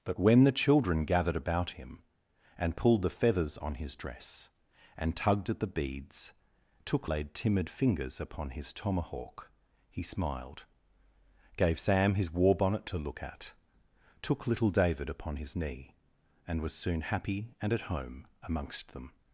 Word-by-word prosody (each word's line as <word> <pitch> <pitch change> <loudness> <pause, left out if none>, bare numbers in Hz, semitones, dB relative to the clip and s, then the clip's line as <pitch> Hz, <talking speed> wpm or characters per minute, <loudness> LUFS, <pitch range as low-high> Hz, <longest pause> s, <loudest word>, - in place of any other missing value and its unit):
But - - -5
when 110 +7 +9
the 140 - +8
children 130 - +4
gathered 90 0 +2
about 85 +1 -1
him - - -16 0.5
and 85 -1 -2
pulled 115 -5 +5
the 90 - +2
feathers 90 -10 +2
on 75 0 -6
his 75 -4 -7
dress - - -9 0.5
and 80 +1 -2
tugged 100 +2 +1
at 110 - -2
the 110 - -1
beads 70 -7 -6 0.5
took - - -2
laid 75 -1 -4
timid 100 -6 +1
fingers 100 - 0
upon 70 -3 -8
his - - -6
tomahawk 85 -10 -5 0.4
he - - -7
smiled, 65 -1 -3 0.9
gave 80 -2 +3
Sam 100 0 +5
his 95 -5 -1
war 95 +3 +6
bonnet 100 +2 0
to 90 - -4
look 75 -3 -8
at, - - -10 0.7
took - - -2
little 115 -2 +2
David 90 -3 +2
upon 75 -2 -7
his 75 0 -6
knee, 65 -6 -7 0.5
and 80 -2 -3
was 80 0 -2
soon 85 -3 +2
happy 100 +5 -4
and 105 +2 -1
at 115 - 0
home 65 -7 -7 0.2
amongst 75 -4 -3
them. 65 +1 -14
85 Hz, 160 wpm, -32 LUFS, 75-100 Hz, 0.9 s, when